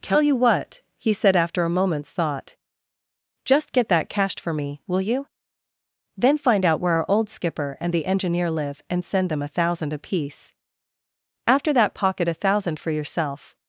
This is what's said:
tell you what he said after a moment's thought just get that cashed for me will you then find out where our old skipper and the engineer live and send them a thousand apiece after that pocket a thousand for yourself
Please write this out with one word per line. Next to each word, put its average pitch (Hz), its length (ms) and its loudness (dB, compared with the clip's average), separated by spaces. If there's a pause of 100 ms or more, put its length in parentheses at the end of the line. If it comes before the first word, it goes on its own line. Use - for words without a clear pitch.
tell - 200 2
you 294 140 2
what - 460 0 (160)
he 220 160 0
said 196 220 4
after 170 280 0
a 170 60 0
moment's 175 420 0
thought 151 440 -4 (920)
just 294 260 2
get 240 180 0
that 170 200 2
cashed 196 300 -2
for 165 140 -4
me 143 340 -4
will 185 140 0
you 240 260 -2 (920)
then 262 200 4
find 214 280 2
out 160 140 4
where 175 140 0
our 165 160 2
old 214 220 2
skipper 147 500 -6
and 170 120 -2
the 165 140 0
engineer 175 440 0
live 147 400 -4
and 175 140 -2
send 185 260 0
them 147 120 -2
a 143 60 -4
thousand 170 440 -2
apiece 147 600 -6 (920)
after 285 280 2
that 233 200 2
pocket 185 340 0
a 165 60 -2
thousand 190 440 -2
for - 120 -6
yourself 151 680 -4 (120)